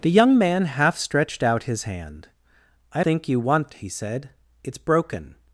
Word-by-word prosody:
The 160 - +2
young 230 +8 +7
man 185 -3 +3
half 150 +2 +2
stretched 150 -2 -1
out 115 -2 +1
his 115 -5 -4
hand. 80 -7 -12 0.6
"I 170 +5 0
think 160 -1 0
you 125 -4 0
want," 145 +4 0
he 100 - -13
said. 115 +8 -7 0.3
"It's - - -10
broken." 160 - -2
145 Hz, 175 wpm, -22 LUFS, 115-165 Hz, 0.6 s, young